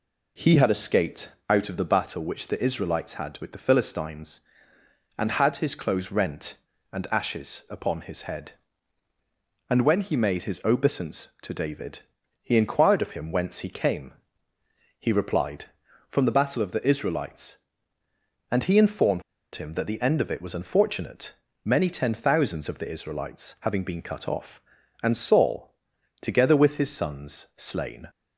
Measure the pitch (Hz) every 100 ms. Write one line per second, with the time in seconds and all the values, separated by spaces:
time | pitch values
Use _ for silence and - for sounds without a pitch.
0 | _ _ _ - 165 156 123 104 - 101
1 | 85 - - _ - 107 98 90 87 98
2 | - 87 82 - - 101 127 123 90 82
3 | - - 76 - - - - 131 110 -
4 | 78 78 78 - _ _ _ _ _ _
5 | _ - 110 - 143 151 151 - - 95
6 | 92 101 90 73 - - _ _ _ 98
7 | 90 110 - - 69 - - 98 95 82
8 | - 82 - 76 73 _ _ _ _ _
9 | _ _ _ _ _ _ _ 123 123 190
10 | 185 143 107 90 - 90 107 123 135 -
11 | 80 - - _ - 80 80 76 69 -
12 | _ _ _ _ _ 117 107 - 165 170
13 | 101 80 80 90 90 - 92 - 151 87
14 | 67 - _ _ _ _ _ _ _ _
15 | - 101 95 90 71 73 - _ _ -
16 | _ - 127 135 139 123 98 107 131 139
17 | 98 78 73 - - - _ _ _ _
18 | _ _ _ _ _ 127 - 202 208 -
19 | 110 92 - _ _ - 78 80 85 107
20 | 127 156 98 78 90 87 90 190 202 -
21 | 71 - - _ _ _ 104 131 180 -
22 | 123 110 135 156 131 80 73 80 82 80
23 | - 76 71 - - - 110 98 90 85
24 | - - - - - - _ _ _ _
25 | 117 117 - 208 76 - - _ _ _
26 | _ _ - 107 131 147 147 143 139 -
27 | 78 69 73 - - - - 90 67 58
28 | - _ _